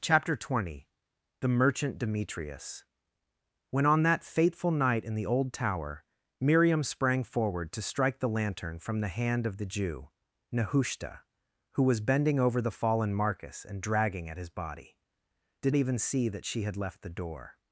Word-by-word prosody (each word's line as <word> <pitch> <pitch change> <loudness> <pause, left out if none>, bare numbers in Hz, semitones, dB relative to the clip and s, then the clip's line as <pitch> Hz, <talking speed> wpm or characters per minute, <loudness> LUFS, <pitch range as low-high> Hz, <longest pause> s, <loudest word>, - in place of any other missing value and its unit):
CHAPTER 160 0 +5
twenty 95 - -4 0.5
THE 130 - +1
MERCHANT 130 +2 +3
DEMETRIUS 105 - -5 0.8
When 140 +2 +2
on 155 +1 +7
that 165 +1 +4
fateful 175 +1 +2
night 130 -7 +2
in 110 - -5
the 110 -1 -3
Old 130 +2 +1
Tower 80 - -3 0.3
Miriam 160 +3 +6
sprang 130 -1 +1
forward 95 -9 -2
to 110 - -5
strike 130 +4 +1
the 130 -2 0
lantern 95 -7 -3
from 110 +4 -3
the 105 - -2
hand 120 +3 -1
of 100 -4 -3
the 105 - -5
Jew, 95 -8 -4 0.4
Nehushta, 120 +3 -1 0.5
who 135 - +3
was 125 -4 +4
bending 140 +5 +3
over 125 -1 +3
the 120 - 0
fallen 110 -1 +1
Marcus 105 -2 -2
and 100 - -9
dragging 105 -4 0
at 80 +3 -9
his 90 -2 -9
body, - - -10 0.6
did 135 +1 +1
even 130 -4 +2
see 125 +1 +1
that 100 -1 -9
she 115 - -2
had 105 -1 -4
left 95 -2 -6
the - - -10
door. 85 -6 -9
115 Hz, 165 wpm, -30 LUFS, 100-130 Hz, 0.8 s, on